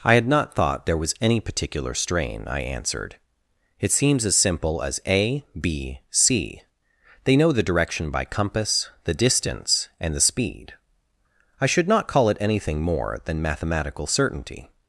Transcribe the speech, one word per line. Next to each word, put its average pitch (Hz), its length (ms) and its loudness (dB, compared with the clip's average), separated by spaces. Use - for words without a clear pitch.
"I 113 120 6
had 117 120 2
not 143 280 0
thought 71 300 0
there 85 120 0
was 78 240 -2
any 113 180 2
particular - 540 -6
strain," 58 540 -4
I 67 140 -6
answered. 62 560 -8
"It 104 120 0
seems 139 340 4
as 95 100 2
simple 82 460 0
as 69 240 -4
A, 107 400 0
B, 71 500 -6
C. - 520 0
They 135 120 6
know 160 140 6
the 117 100 2
direction 85 480 0
by 67 160 -4
compass, - 640 -2
the 85 100 -2
distance, - 760 0
and 80 160 -4
the 71 60 0
speed. - 520 -2
I 135 80 0
should 170 200 2
not 220 220 2
call 120 220 4
it - 100 0
anything 104 420 0
more 60 440 -2
than 80 160 -2
mathematical 78 640 -4
certainty." - 640 -4